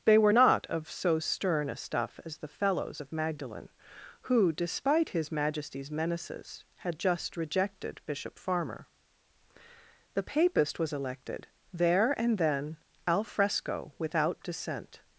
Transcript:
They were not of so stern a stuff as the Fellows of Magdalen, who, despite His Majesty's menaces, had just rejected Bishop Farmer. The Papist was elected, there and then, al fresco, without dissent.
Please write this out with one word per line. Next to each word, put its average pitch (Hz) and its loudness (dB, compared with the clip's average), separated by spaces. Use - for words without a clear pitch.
They 214 10
were 214 8
not 214 6
of 160 -4
so 165 0
stern 156 0
a - -4
stuff - -4
as 160 -10
the 147 -10
Fellows 175 -2
of 139 -10
Magdalen, 147 -6
who, 208 4
despite 277 0
His 160 -2
Majesty's 147 -2
menaces, - -6
had 170 -6
just - -2
rejected 185 -4
Bishop - -8
Farmer. 170 -4
The 196 0
Papist 294 2
was 165 0
elected, 135 -6
there 175 2
and 233 0
then, 151 0
al 180 2
fresco, - -2
without 160 0
dissent. - -8